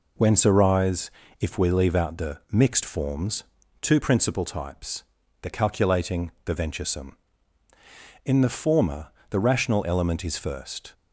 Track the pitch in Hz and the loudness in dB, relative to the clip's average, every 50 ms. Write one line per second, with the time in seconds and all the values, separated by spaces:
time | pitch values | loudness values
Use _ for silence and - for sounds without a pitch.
0 | _ _ _ - 110 107 107 - - 107 98 101 101 95 95 95 95 95 92 87 | _ _ _ 2 4 4 4 6 4 6 6 6 6 6 4 2 2 0 -2 -4
1 | - - - - - - _ _ - 95 - - 92 87 90 92 92 92 82 90 | -8 -12 -16 -20 -20 -20 _ _ -6 -6 0 2 2 4 4 4 2 4 2 2
2 | 85 76 82 82 85 76 73 - _ _ 104 104 131 131 - - - - - 85 | 0 -2 -4 -6 -8 -8 -8 -10 _ _ 2 4 4 4 2 -4 -6 -4 -6 -4
3 | 73 71 71 71 90 107 - - - _ _ _ _ _ _ _ - - 151 147 | -4 -4 -4 -4 -6 -6 -6 -10 -14 _ _ _ _ _ _ _ 0 0 0 0
4 | - - 127 113 - - - 101 87 - - 82 69 71 69 _ - - - - | 2 2 0 0 0 -2 -4 -4 -6 -6 -6 -10 -10 -10 -14 _ -14 -12 -12 -14
5 | _ _ _ _ _ _ _ _ - 80 - - 117 104 - - 107 92 92 90 | _ _ _ _ _ _ _ _ -12 -12 -4 -2 -2 -2 0 0 2 2 2 0
6 | 87 - 92 87 87 82 _ _ _ - 82 78 85 80 - - 76 - - 76 | 0 -2 -4 -4 -4 -6 _ _ _ -6 -4 -2 -4 -4 -4 -6 -8 -8 -8 -8
7 | 67 69 - _ _ _ _ _ _ _ _ _ _ _ _ _ _ - - - | -12 -16 -18 _ _ _ _ _ _ _ _ _ _ _ _ _ _ -20 -20 -20
8 | - - - - _ - 131 135 131 120 - - - 156 156 160 117 78 71 76 | -20 -20 -20 -10 _ 2 2 4 4 2 0 -2 -2 2 2 2 2 0 -2 -8
9 | 76 - _ _ _ _ - 98 101 120 135 123 - - 110 104 - 85 87 90 | -12 -16 _ _ _ _ -4 0 2 2 2 0 0 0 0 0 0 0 0 0
10 | 87 85 85 82 - 82 - - - 90 71 65 - - - - _ - _ _ | 0 0 -2 -2 -4 -6 -8 -6 -8 -8 -8 -8 -10 -14 -16 -16 _ -18 _ _
11 | _ _ | _ _